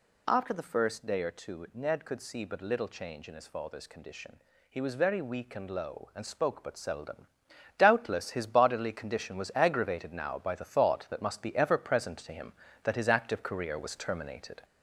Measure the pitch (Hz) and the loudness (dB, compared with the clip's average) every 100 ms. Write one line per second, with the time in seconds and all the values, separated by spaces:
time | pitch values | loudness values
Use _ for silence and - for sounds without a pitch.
0 | _ _ - 247 247 185 - 117 113 - | _ _ 2 2 2 -6 0 2 2 0
1 | 107 98 85 - - 85 85 117 143 156 | -2 0 0 -4 -10 -10 -10 -4 -2 -2
2 | - 127 - 123 101 92 95 120 107 - | -4 -8 -6 -8 -6 -6 -2 -2 -2 -6
3 | 87 76 - 78 - 82 78 71 - 85 | -10 -10 -12 -14 -10 -8 -8 -10 -14 -16
4 | 76 - - - _ _ _ 131 135 127 | -14 -14 -16 -20 _ _ _ -4 -4 0
5 | 180 202 131 123 120 104 95 92 78 - | 0 0 -4 -6 -6 -10 -6 -4 -4 -8
6 | - - 107 - 151 - - - - 76 | -12 -12 -12 -2 -2 -2 -12 -8 -6 -6
7 | 73 - - _ _ - - - 190 233 | -8 -12 -16 _ _ -20 -20 8 8 8
8 | - 87 - 127 107 120 123 117 113 110 | 2 -2 -2 -6 4 6 8 4 -4 -4
9 | 107 110 - 95 95 131 170 131 98 85 | -4 -4 -4 -6 -4 4 4 4 0 -2
10 | 80 85 73 67 92 90 82 143 104 - | -6 -6 -6 -4 -4 -4 0 4 4 4
11 | - - 104 - - - 151 170 - 123 | -4 -4 -4 -4 -4 0 2 2 2 0
12 | 95 82 - 82 - _ - - - 120 | 0 -10 -12 -12 -12 _ -20 -4 -2 2
13 | 113 117 - 107 - 95 85 76 76 - | 6 6 4 -4 -4 -4 -4 -4 -8 -8
14 | - 87 71 64 - - - _ | -6 -4 -6 -12 -14 -18 -20 _